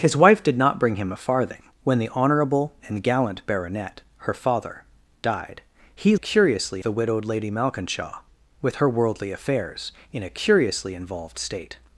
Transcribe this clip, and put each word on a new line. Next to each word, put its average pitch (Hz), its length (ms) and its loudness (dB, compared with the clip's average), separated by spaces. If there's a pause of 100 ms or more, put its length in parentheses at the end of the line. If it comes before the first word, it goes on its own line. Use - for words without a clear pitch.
His 151 160 4
wife 196 240 8
did 131 160 2
not 131 220 2
bring 113 160 2
him 95 160 -4
a 101 40 -6
farthing. - 460 -2 (220)
When 127 160 2
the 113 160 -2
honorable 143 580 2 (140)
and 104 160 -4
gallant 120 420 0
baronet, 95 560 -4 (240)
her 107 80 -2
father, - 500 -2 (380)
died, - 400 -4 (340)
he 208 220 4
curiously 123 680 0
the 113 80 0
widowed 110 340 -2
Lady 107 240 -4
Malkinshaw 104 720 -4 (420)
with 131 140 -2
her 143 160 2
worldly 113 400 -2
affairs 95 600 -6 (220)
in 120 100 -8
a 90 60 -10
curiously 120 640 0
involved 90 460 -10
state. - 400 -10 (200)